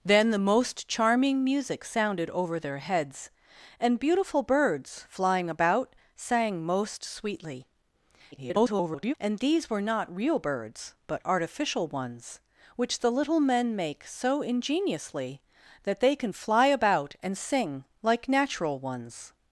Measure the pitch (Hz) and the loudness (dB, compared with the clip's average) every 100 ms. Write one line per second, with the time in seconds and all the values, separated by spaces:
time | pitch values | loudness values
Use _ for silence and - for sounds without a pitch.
0 | 185 208 226 208 196 220 247 - - - | 6 6 6 4 4 4 2 -6 -8 0
1 | 226 240 277 269 262 277 269 - - 226 | 2 4 2 2 0 0 -2 -6 -4 -2
2 | 214 185 165 175 175 165 151 139 147 180 | 0 -2 -2 -2 -2 -4 -4 -8 -2 -2
3 | 143 - - _ _ - - - 240 240 | -2 -10 -18 _ _ -20 -20 -2 0 2
4 | 285 370 381 294 240 277 269 143 127 - | 2 2 2 -2 2 2 4 0 -6 -18
5 | - - 185 185 175 156 170 214 - - | -14 -2 0 2 -2 2 2 2 -2 -14
6 | _ - - 240 226 180 160 190 208 - | _ -16 -2 0 0 -4 -2 -2 -2 -8
7 | - - 208 196 160 127 - _ _ _ | -12 -8 -8 -8 -10 -12 -14 _ _ _
8 | _ _ - - 131 202 233 208 170 151 | _ _ -20 -14 -2 2 2 2 0 -2
9 | 220 311 208 208 269 320 - 208 202 226 | -4 -2 -2 0 2 2 0 -2 0 -2
10 | 180 180 262 294 147 135 110 - - _ | -2 -2 0 0 0 -4 -6 -12 -16 _
11 | - 151 165 180 165 - 294 - 160 143 | -8 -6 0 0 0 -4 -4 -2 -2 -4
12 | 123 120 - - _ _ - - 247 - | -6 -10 -16 -20 _ _ -16 -4 -4 0
13 | 240 247 294 330 277 247 240 214 160 147 | 0 2 2 4 4 4 2 -2 -4 -6
14 | - - 254 285 175 247 - 320 392 165 | -14 -4 0 0 0 -2 0 0 0 -4
15 | - 151 131 139 _ _ - - - 196 | -6 -6 -6 -10 _ _ -20 -8 -6 2
16 | 254 285 220 - - 220 269 277 214 175 | 2 2 -4 -6 2 4 4 4 4 2
17 | 143 - 185 196 - - 151 135 - _ | 0 -8 -8 -6 -2 -2 0 -6 -12 _
18 | 220 233 - 269 277 - 160 139 131 127 | 0 0 2 0 0 -2 -4 -2 -6 -8
19 | 117 - - _ _ | -10 -16 -20 _ _